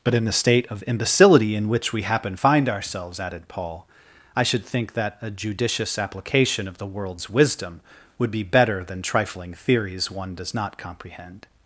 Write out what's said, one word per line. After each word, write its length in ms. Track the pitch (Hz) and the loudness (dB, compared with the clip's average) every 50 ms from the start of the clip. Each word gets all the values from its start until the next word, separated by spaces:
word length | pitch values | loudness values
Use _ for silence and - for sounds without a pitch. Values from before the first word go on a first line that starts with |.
| _ | _
"But 100 | 123 117 | 2 2
in 120 | 117 113 | 2 2
the 60 | 107 | 2
state 340 | 95 - - - 120 123 123 - | 0 2 4 4 4 4 2 -2
of 120 | 110 101 - | -10 -8 -4
imbecility 680 | - 120 107 113 - - - 185 202 175 131 110 107 107 | -4 -2 -2 0 0 6 8 10 10 10 8 6 4 0
in 140 | 107 107 104 | 0 0 0
which 240 | 117 117 - - - | 0 0 0 -2 -4
we 80 | 110 | -4
happen 340 | 98 98 110 113 - 104 | -2 0 -2 -2 -2 -4
find 360 | 95 92 - 135 147 151 139 123 | -4 2 2 4 4 4 2 0
ourselves," 500 | 107 98 - - - 95 90 85 87 - | -2 -4 -6 -8 -8 -8 -8 -8 -8 -8
added 300 | 95 90 87 82 80 - | -8 -8 -8 -10 -14 -10
Paul, 380 | - 101 90 85 82 85 - _ _ - _ - - - _ _ _ | -10 -8 -8 -8 -10 -12 -16 _ _ -20 _ -20 -20 -20 _ _ _
"I 80 | 131 | 0
should 240 | 123 - - 117 104 | 0 2 0 -2 -4
think 260 | - - 123 117 - | -2 -4 -4 -4 -2
that 240 | - 117 107 104 - _ | -4 -4 -4 -4 -6 _
a 80 | 113 110 | -12 -10
judicious 680 | 104 95 107 110 98 92 120 113 - - 113 - - - | -10 -6 -6 -6 -4 -2 -2 -2 -2 -4 -4 -4 -4 -4
application 720 | 101 92 - 95 - - - 135 131 - - - 98 95 | -6 -6 -6 -12 -6 0 2 2 2 2 0 -6 -6 -8
of 100 | 90 - | -10 -10
the 80 | 104 | -12
world's 440 | 98 95 104 101 92 90 87 - - | -10 -8 -8 -8 -8 -8 -10 -12 -4
wisdom 500 | 98 127 151 131 - - 98 87 85 80 _ - - - - _ _ - | 4 4 4 4 2 -6 -10 -12 -12 -16 _ -20 -20 -20 -20 _ _ -4
would 120 | 123 110 | -4 -2
be 120 | 101 110 | -2 -6
better 420 | 104 87 - 127 123 110 101 95 90 | -4 2 4 4 4 4 2 -4 -6
than 160 | 85 95 92 | -8 -10 -8
trifling 520 | 92 - - 113 104 - - 92 87 87 87 | -6 0 0 0 0 0 -8 -12 -12 -12 -14
theories 560 | - - - 127 113 104 95 92 92 - - | -6 2 2 2 2 2 -4 -6 -8 -8 -6
one 240 | 92 95 92 95 90 | -6 -8 -8 -8 -8
does 180 | 90 90 - | -10 -10 -6
not 240 | - 113 104 95 - | -4 -4 -4 -4 -6
comprehend." 680 | - - 92 87 - - 92 - - 87 90 92 107 - _ _ _ _ | -12 -14 -14 -14 -14 -16 -16 -16 -16 -16 -18 -18 -20 -20 _ _ _ _